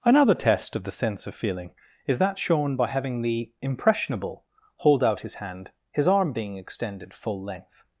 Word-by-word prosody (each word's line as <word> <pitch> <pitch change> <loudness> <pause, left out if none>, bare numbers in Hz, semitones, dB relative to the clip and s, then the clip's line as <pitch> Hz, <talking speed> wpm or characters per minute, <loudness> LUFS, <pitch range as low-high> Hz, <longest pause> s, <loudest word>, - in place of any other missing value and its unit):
Another 250 -2 +8
test 115 -10 +2
of - - -3
the 95 - -6
sense 110 -4 -2
of - - -9
feeling 90 -5 -5 0.3
is 135 - +2
that 195 +4 +1
shown 150 -5 +2
by 125 -2 +2
having 135 -3 -2
the 115 -1 -2
"impressionable" 135 - 0 0.3
hold 145 -3 +5
out 110 - +3
his - - -6
hand, 95 -2 -10 0.2
his 145 +3 +1
arm 190 -6 +4
being 105 -4 -5
extended 100 +1 -6
full 100 -4 -6
length. 95 -2 -11
120 Hz, 180 wpm, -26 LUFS, 100-150 Hz, 0.3 s, Another